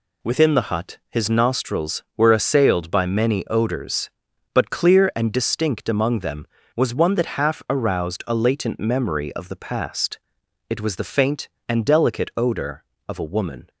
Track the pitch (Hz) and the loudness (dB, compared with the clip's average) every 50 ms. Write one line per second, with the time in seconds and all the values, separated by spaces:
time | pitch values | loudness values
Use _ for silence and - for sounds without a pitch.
0 | _ _ _ _ _ 104 123 - 160 156 151 131 107 - 92 85 - - - _ | _ _ _ _ _ -4 2 4 4 4 4 2 0 0 -4 -4 -4 -8 -16 _
1 | _ _ - 120 107 110 113 113 120 127 131 - - - 104 87 78 78 - - | _ _ -4 -2 0 2 2 2 2 2 0 -4 -6 -4 -4 -4 -2 -4 -6 -10
2 | _ _ _ - 113 113 113 110 - - - 143 139 127 98 87 82 85 - 95 | _ _ _ 4 6 6 6 4 2 2 2 4 4 4 4 2 -2 0 0 0
3 | 90 90 95 107 113 113 110 98 - - - 113 117 - 87 71 71 - - - | 0 2 0 0 2 2 0 -2 -2 -2 0 0 0 0 -2 -6 -6 -6 -8 -8
4 | - - _ _ _ _ _ _ _ _ _ 127 - _ - - - 175 185 190 | -8 -10 _ _ _ _ _ _ _ _ _ 2 2 _ -4 2 4 6 6 6
5 | 196 190 - 117 117 110 101 127 - - - - 160 156 117 - _ - 110 104 | 4 2 0 -2 -2 0 0 -2 -4 -4 -4 -2 -2 -2 -2 -2 _ -2 0 0
6 | 110 120 120 107 92 80 73 76 76 _ _ _ _ _ _ - 131 120 120 135 | 0 0 0 -2 -2 -4 -6 -6 -12 _ _ _ _ _ _ -2 -2 -2 2 2
7 | 165 180 202 190 - - - - 143 151 156 - - - 139 139 117 107 92 90 | 2 2 2 0 -2 -4 -2 -2 -2 -2 -2 -4 -6 -4 -2 0 0 0 0 0
8 | 87 90 90 - - - 117 113 113 123 135 139 - 117 - - 104 113 120 135 | -2 -4 -6 -8 -4 -2 -2 2 2 2 0 0 -4 -6 -4 -2 -2 -2 0 0
9 | 127 95 78 73 73 73 - - 92 90 95 _ - - 123 113 87 71 - - | 0 0 -2 -2 -4 -4 -8 -10 -8 -8 -12 _ -8 -6 -4 -4 -4 -6 -6 -6
10 | - - - _ _ _ _ _ _ _ _ _ _ _ 110 107 104 107 98 - | -8 -8 -8 _ _ _ _ _ _ _ _ _ _ _ -6 -4 -2 -4 -4 -4
11 | 95 - - - 131 139 147 - - _ _ _ _ - 120 117 107 127 147 160 | -8 -2 0 0 0 0 -2 -6 -10 _ _ _ _ -2 -2 0 2 4 4 4
12 | 156 123 - - 90 - _ - 120 127 107 85 71 71 69 - _ _ _ _ | 4 2 0 -2 -6 -4 _ -2 -2 -2 -2 -4 -6 -8 -10 -12 _ _ _ _
13 | _ - 95 - 82 78 90 107 98 82 67 62 87 _ _ _ | _ -10 -6 -6 -6 -4 -2 -2 -2 -2 -6 -10 -16 _ _ _